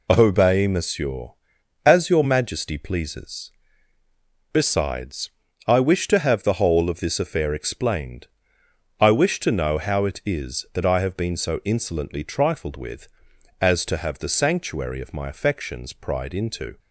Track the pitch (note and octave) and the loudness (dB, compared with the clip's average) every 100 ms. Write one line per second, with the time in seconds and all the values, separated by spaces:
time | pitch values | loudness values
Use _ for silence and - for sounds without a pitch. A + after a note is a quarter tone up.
0 | - F#2 A2 F#2+ F#2 F#2+ G2+ F#2 - - | 4 6 6 6 4 4 2 0 -4 -6
1 | C#2 C2 A#1+ _ _ _ _ _ D3 F3 | -6 -6 -12 _ _ _ _ _ 4 4
2 | E3+ E3+ C#3 C3 A#2+ D#2+ - D2+ - F2+ | 4 2 4 0 0 -8 -6 -6 -2 -4
3 | D2+ - - - - _ _ _ _ _ | -4 -8 -14 -16 -18 _ _ _ _ _
4 | _ _ _ _ _ D#3 - F2+ C#2+ B1+ | _ _ _ _ _ -2 0 -2 -2 -6
5 | B1+ - - _ _ _ - B2 C3 F3+ | -10 -12 -14 _ _ _ 2 4 4 2
6 | - G3 C#3 A2+ - F#2 F#2+ E2 E2+ E2+ | 2 2 2 2 0 2 4 4 2 -2
7 | E2+ - F2+ E2 D2+ D2+ - - A#2+ F#2 | -4 -4 -4 -2 -2 -2 -6 -4 -2 -2
8 | C2 A#1+ - _ _ _ _ _ _ _ | -6 -14 -20 _ _ _ _ _ _ _
9 | G#2+ A2+ F#3+ - - G#2 D2+ D#2 G#2 G2+ | 4 6 2 0 -2 0 0 -2 0 -2
10 | G2+ - - E2 B1+ C2+ - - F2+ F#2 | -2 -4 -6 -4 -6 -10 -8 -2 2 2
11 | F#2+ F2+ F2 F2 - D#2+ G2+ A#2 - D#2+ | 0 -2 -4 -2 -4 -4 -2 -2 -2 -6
12 | C#2+ E2 D2 - D3 D#3+ D2+ C2 B1 A#1 | -6 -8 -8 -2 -2 -2 -8 -10 -12 -12
13 | - _ _ _ _ _ F#2 F2 - E2+ | -18 _ _ _ _ _ 2 2 -2 -4
14 | D#2+ C#2 D2+ - C#3+ F3 - D2+ B1+ C2 | -4 -6 -6 -2 0 -2 -4 -6 -6 -6
15 | C2 D2+ C#2 - D2 C#3 - B1 B1 - | -8 -8 -10 -2 -4 -4 -10 -12 -12 -12
16 | - C2+ C2+ F#2 A2+ - B1 - _ | -6 -4 -4 -4 -6 -6 -12 -12 _